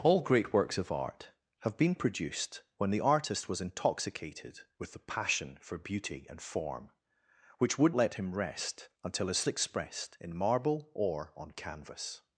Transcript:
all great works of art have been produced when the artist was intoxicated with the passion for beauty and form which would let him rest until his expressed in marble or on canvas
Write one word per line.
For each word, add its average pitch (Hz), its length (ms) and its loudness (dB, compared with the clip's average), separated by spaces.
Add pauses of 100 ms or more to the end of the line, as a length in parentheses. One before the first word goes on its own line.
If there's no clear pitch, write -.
all 175 180 8
great 123 300 4
works - 280 4
of 92 120 -4
art - 380 -4 (300)
have - 180 -2
been 170 160 6
produced - 680 -2 (140)
when 101 120 2
the 104 160 0
artist 147 420 2
was 92 140 -4
intoxicated - 1000 -4 (180)
with - 140 -10
the - 60 -14
passion - 640 -4
for - 160 -8
beauty 85 500 -6
and - 140 -14
form 69 480 -6 (720)
which - 180 2
would 160 180 6
let 117 180 4
him 95 240 -4
rest - 520 -4 (140)
until 92 240 -2
his 92 180 0
expressed - 720 -4
in 85 160 -10
marble 123 600 0
or 80 420 -2
on 76 140 -12
canvas - 720 -12 (160)